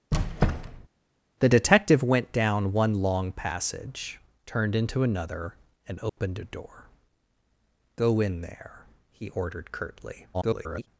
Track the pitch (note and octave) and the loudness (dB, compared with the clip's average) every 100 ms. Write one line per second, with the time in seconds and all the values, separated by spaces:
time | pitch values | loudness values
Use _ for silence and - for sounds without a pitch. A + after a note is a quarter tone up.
0 | _ - - - - - - - - _ | _ -2 -2 0 0 0 -10 -16 -20 _
1 | _ _ _ _ B2+ A#2 - G#3 - C#3+ | _ _ _ _ 6 6 8 4 6 4
2 | B2 B2+ A2+ A#2+ A2 G#2 G2 G2+ A2 G2+ | 6 2 2 0 2 2 0 2 2 2
3 | F#2+ F#2 F#2+ - - F2 - - - - | 2 0 -2 -6 -6 -4 -4 -6 -12 -12
4 | - - _ _ - A#2+ G#2+ A2 A2+ C3 | -14 -14 _ _ -8 -2 0 0 0 0
5 | C3 F#2 E2 E2+ E2+ - _ _ - F#2 | 0 0 -4 -6 -8 -12 _ _ -12 -6
6 | A2 _ G2 F2+ - - - - - _ | -6 _ -6 -6 -8 -12 -14 -20 -20 _
7 | _ _ _ _ _ _ _ _ _ - | _ _ _ _ _ _ _ _ _ 0
8 | A#2 A2 G#2 F2 E2+ - - - - - | 2 4 2 -2 -8 -14 -18 -20 -20 -20
9 | _ _ G#2 - F2 F2 F2 - - - | _ _ -8 -4 -4 -6 -12 -10 -10 -10
10 | - - - F#2 A2 - D#2+ D#2+ - | -14 -14 -8 -4 -2 -4 -6 -10 -10